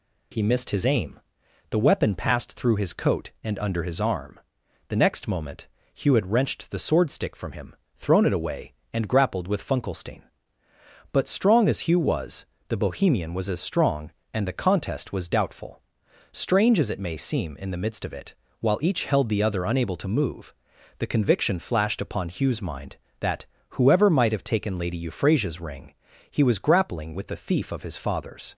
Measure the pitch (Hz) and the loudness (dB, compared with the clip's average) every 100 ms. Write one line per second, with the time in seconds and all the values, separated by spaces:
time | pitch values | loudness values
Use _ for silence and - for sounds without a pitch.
0 | _ _ _ 117 104 123 - 98 110 143 | _ _ _ -2 0 0 0 0 2 0
1 | 76 - _ _ _ _ _ 110 127 185 | -2 -10 _ _ _ _ _ 2 4 4
2 | 127 95 - 123 - - 127 104 98 - | 2 0 0 0 -2 0 2 2 0 -2
3 | 151 87 - _ 113 104 104 87 85 85 | 0 -2 -4 _ -6 -2 -2 -2 -2 -2
4 | 110 87 67 - _ _ _ _ _ 107 | -2 -4 -8 -18 _ _ _ _ _ 2
5 | 170 - - 90 73 73 - _ _ - | 2 2 -4 -4 -4 -10 -18 _ _ -2
6 | 143 123 92 113 139 - - 95 - 160 | 2 4 4 0 0 -4 -6 -6 2 2
7 | 175 - 87 - 80 80 67 - _ _ | 2 -2 -4 -6 -10 -10 -14 -18 _ _
8 | - 175 185 95 80 69 65 _ _ 117 | 2 4 4 0 -2 -6 -12 _ _ -4
9 | 104 127 131 95 90 101 - 131 101 85 | 2 2 2 -2 -4 -4 0 -2 -2 -6
10 | - - _ _ _ _ _ _ - - | -8 -12 _ _ _ _ _ _ -20 -20
11 | - 143 - - 196 233 196 113 - 175 | -2 -2 0 0 4 6 4 2 2 2
12 | 127 76 65 - - _ _ 110 101 - | 2 0 -2 -6 -8 _ _ -2 -2 2
13 | 190 117 82 90 95 90 - 170 143 76 | 2 2 0 -4 -2 -2 -2 2 0 0
14 | 76 _ _ 110 95 - 185 196 - 71 | -10 _ _ -4 -4 -2 0 0 -2 -6
15 | - 98 87 113 95 - - - _ _ | -4 -4 0 0 -2 -6 -16 -16 _ _
16 | _ _ _ - - 190 226 202 110 95 | _ _ _ -8 0 4 4 4 2 -2
17 | 95 80 - 147 82 71 95 90 107 - | -4 -2 -2 -2 -4 -6 -6 -2 -4 -4
18 | 82 71 - _ _ _ 113 104 165 190 | -8 -10 -14 _ _ _ -2 0 0 -2
19 | - 139 120 101 107 98 90 131 110 85 | 0 2 2 2 2 0 0 0 -2 -4
20 | 98 117 127 65 - _ _ _ - _ | -2 -2 -2 -4 -16 _ _ _ -20 _
21 | - 113 104 - - 90 - 117 107 - | -2 0 2 2 0 -4 -2 0 0 -4
22 | - 101 87 - 135 110 90 69 69 - | -4 -4 -6 -2 -2 0 -4 -8 -12 -16
23 | _ _ 95 82 - _ _ - 127 170 | _ _ -4 -4 -10 _ _ 2 4 6
24 | 208 147 117 104 - 110 104 90 87 85 | 6 6 4 0 0 -2 -2 -2 -2 -4
25 | 82 - 143 151 95 80 82 71 73 _ | -6 0 2 2 0 -6 -8 -10 -16 _
26 | _ - _ - 135 107 - 175 - 82 | _ -20 _ 2 2 2 4 4 2 -4
27 | 78 80 - 82 - 175 - 82 87 - | -6 -8 -6 -8 -2 -2 -2 -8 -6 -6
28 | 110 87 - - - | -4 -4 -6 -12 -12